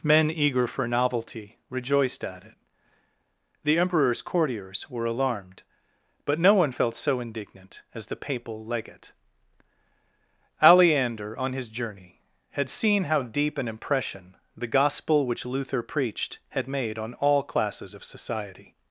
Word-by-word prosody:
Men 155 0 +5
eager 145 -6 +2
for 125 +1 -3
novelty 120 -3 -2
rejoiced 130 +1 0
at - - -7
it. - - -22 1.1
The 150 +1 +3
emperor's 160 -9 +2
courtiers 115 - -2
were 120 -2 -4
alarmed, 115 -6 -2 0.6
but 145 +2 0
no 195 +5 +7
one 175 -8 +3
felt 120 -1 -1
so 140 -4 0
indignant 110 -5 -10
as 110 -3 -7
the - - -5
papal 115 -5 -6
legate. 115 0 -7 1.5
Aleander 130 -12 +6
on 130 0 -2
his 130 -3 -5
journey 105 -6 -8 0.3
had 140 -2 -1
seen 205 - +4
how 155 -2 +2
deep 145 +5 -2
an 125 - -2
impression 110 -5 -3 0.2
the 120 - -4
gospel 145 +2 +3
which 120 - -2
Luther 130 -1 -3
preached 130 -6 -3
had - - -3
made 130 -5 -3
on 110 +2 -6
all 145 -1 +3
classes - - -3
of - - -14
society. 105 -4 -6
125 Hz, 140 wpm, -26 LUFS, 115-145 Hz, 1.5 s, no